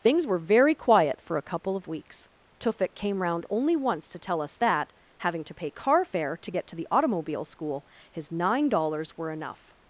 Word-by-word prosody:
Things 310 Hz, +10 st, +5 dB
were 185 Hz, -7 st, +1 dB
very 235 Hz, -, +7 dB
quiet 230 Hz, -8 st, +5 dB
for 165 Hz, -, -3 dB
a 145 Hz, -, -4 dB
couple 185 Hz, +3 st, -4 dB
of 195 Hz, -, -7 dB
weeks. 160 Hz, -1 st, -6 dB, 0.3 s
Tufik 220 Hz, -6 st, -1 dB
came 200 Hz, -2 st, -2 dB
round 170 Hz, -1 st, -1 dB
only 280 Hz, +11 st, +2 dB
once 245 Hz, -, -1 dB
to 180 Hz, -, -8 dB
tell 175 Hz, -2 st, -2 dB
us 150 Hz, 0 st, -2 dB
that, 230 Hz, -11 st, +2 dB, 0.2 s
having 170 Hz, -3 st, -2 dB
to -, -, -12 dB
pay 155 Hz, -4 st, -7 dB
car 315 Hz, -, +3 dB
fare 165 Hz, -, -3 dB
to 210 Hz, -, -6 dB
get 185 Hz, -, -3 dB
to -, -, -8 dB
the 165 Hz, -, -7 dB
automobile 175 Hz, -, +1 dB
school, 145 Hz, -2 st, -5 dB, 0.3 s
his 160 Hz, -2 st, -5 dB
nine 190 Hz, -, +2 dB
dollars 155 Hz, -, -1 dB
were 165 Hz, -1 st, -5 dB
enough. 155 Hz, 0 st, -10 dB
175 Hz, 205 wpm, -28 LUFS, 160-225 Hz, 0.3 s, very